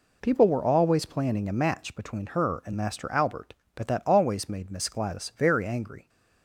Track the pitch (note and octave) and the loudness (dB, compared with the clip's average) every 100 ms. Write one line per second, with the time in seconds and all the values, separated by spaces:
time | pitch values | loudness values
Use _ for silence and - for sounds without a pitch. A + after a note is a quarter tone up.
0 | _ _ - B3+ G#3+ C#3 A#2+ D3+ E3+ D#3+ | _ _ -2 6 6 6 4 4 4 2
1 | - - C3+ G#2+ G2 G#2+ D#3+ - - - | 0 -4 -2 0 -2 0 -2 -2 -10 -12
2 | - G#2+ F#2+ F3 C#3+ E2+ - G#2+ G#2+ - | -8 -8 -6 -2 -2 -4 -6 -4 -4 -6
3 | - C#3 D3+ - - - _ - A2+ A#2+ | -4 -2 -2 -4 -16 -20 _ -10 -2 -2
4 | - G3 C#3+ G2+ - G2 F#2 F#2 - - | 4 4 4 -2 -4 -8 -8 -8 -6 -4
5 | G#2 F#2+ - - D#3 C#3 G2 A#2+ G#2 - | -4 -6 -12 0 2 2 0 -4 -6 -12
6 | _ _ _ _ | _ _ _ _